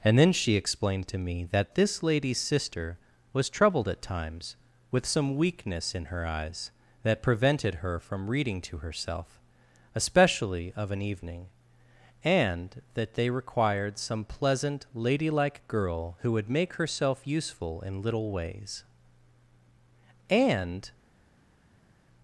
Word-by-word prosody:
And 110 +2 +7
then 160 +6 +10
she 125 - +3
explained 95 -1 0
to 95 - -4
me 90 -1 -5
that 100 -1 +1
this 200 +2 +3
lady's 145 -7 +2
sister 85 - -1 0.4
was 135 0 +1
troubled 180 - +4
at 95 - -3
times 85 +5 -7 0.4
with 125 -1 +1
some 140 -3 +1
weakness 150 - -1
in 90 -3 -6
her 85 -1 -5
eyes 80 +1 -5 0.3
that 110 -1 +1
prevented 130 -3 +3
her 85 0 -4
from 95 +2 -7
reading 115 -6 -1
to 90 -1 -10
herself, 80 -2 -6 0.7
especially 115 - +4
of 105 -1 -5
an 100 0 -3
evening, 90 -3 -7 0.8
and 95 - +2
that 115 -1 -3
they 120 +1 +2
required 110 -5 0
some 115 -3 -3
pleasant, 140 +3 -1
ladylike 145 +4 0
girl, 85 -5 -3
who 120 -2 0
would 110 0 -1
make 165 +8 +1
herself 140 -5 0
useful 140 - -4
in 95 0 -7
little 110 -1 -2
ways." 100 +3 -7 1.4
"And 100 - +3
110 Hz, 130 wpm, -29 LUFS, 90-140 Hz, 1.4 s, then